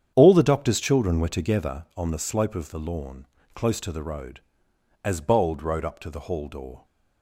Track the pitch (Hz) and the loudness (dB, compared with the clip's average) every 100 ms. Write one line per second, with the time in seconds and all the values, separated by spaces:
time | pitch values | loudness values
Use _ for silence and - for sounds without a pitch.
0 | _ - 160 180 143 139 127 104 - 135 | _ 8 8 8 4 2 0 -2 0 2
1 | 98 82 82 - 82 107 76 69 - - | 2 2 0 -2 -2 -2 -2 -8 -14 -6
2 | 85 78 - 107 107 90 78 82 80 85 | -4 -4 -4 -2 -2 -4 -8 -10 -8 -8
3 | 69 65 69 _ _ - 117 107 - 80 | -10 -16 -20 _ _ -4 -2 -2 -6 -8
4 | 76 73 65 73 _ _ _ _ _ _ | -8 -10 -12 -18 _ _ _ _ _ _
5 | 101 85 76 117 85 76 80 80 78 - | -4 -4 2 2 2 -2 -4 -4 -4 -8
6 | 82 78 - 82 73 71 64 62 _ _ | -14 -14 -8 -8 -8 -12 -14 -18 _ _
7 | _ _ | _ _